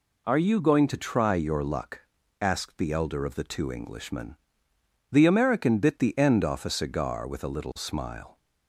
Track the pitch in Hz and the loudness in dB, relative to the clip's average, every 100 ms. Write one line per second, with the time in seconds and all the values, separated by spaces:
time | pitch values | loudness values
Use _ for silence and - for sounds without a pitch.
0 | _ _ - 139 185 220 156 147 143 92 | _ _ -2 0 2 2 4 4 4 0
1 | - 123 110 92 78 76 73 69 - - | -4 0 2 2 0 -2 -2 -4 -8 -18
2 | _ _ _ _ 101 92 - - 85 80 | _ _ _ _ -2 -2 -6 -6 -2 -2
3 | 78 73 71 - 71 - 71 62 57 55 | -2 -2 -4 -6 -8 -6 -6 -6 -10 -14
4 | - 64 58 73 _ _ _ _ _ _ | -8 -8 -8 -16 _ _ _ _ _ _
5 | _ 139 160 202 262 233 123 110 147 - | _ 4 6 6 2 2 2 4 2 2
6 | 120 - 143 113 80 69 - - 73 78 | -2 2 4 4 2 -2 -4 -6 -4 -2
7 | 69 57 64 67 71 71 67 - - 78 | -4 -4 -8 -8 -6 -6 -8 -10 -6 -6
8 | 62 57 - _ _ _ | -6 -12 -16 _ _ _